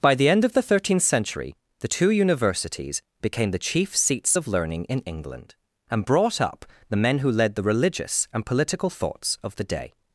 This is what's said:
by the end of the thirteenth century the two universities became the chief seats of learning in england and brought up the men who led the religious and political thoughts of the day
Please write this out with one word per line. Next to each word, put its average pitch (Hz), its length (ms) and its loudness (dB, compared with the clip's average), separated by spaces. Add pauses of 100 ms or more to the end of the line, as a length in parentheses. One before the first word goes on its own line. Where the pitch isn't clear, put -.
by 139 140 6
the 139 140 4
end 208 140 4
of 247 100 0
the - 100 2
thirteenth 190 400 2
century 98 500 -2 (280)
the 117 60 -6
two 180 240 2
universities 120 920 0 (200)
became 107 300 0
the 90 60 -2
chief - 380 -2
seats - 420 0
of 170 120 -2
learning 85 380 -2
in 131 160 -2
england 71 540 -12 (340)
and 107 160 -2
brought 196 340 2
up - 280 -2 (220)
the 110 60 -2
men 120 240 2
who 135 140 0
led 110 240 2
the 101 80 -2
religious 117 720 0
and 113 120 -4
political 151 440 -2
thoughts - 520 -6
of 107 140 -8
the - 80 -6
day 67 300 -6 (220)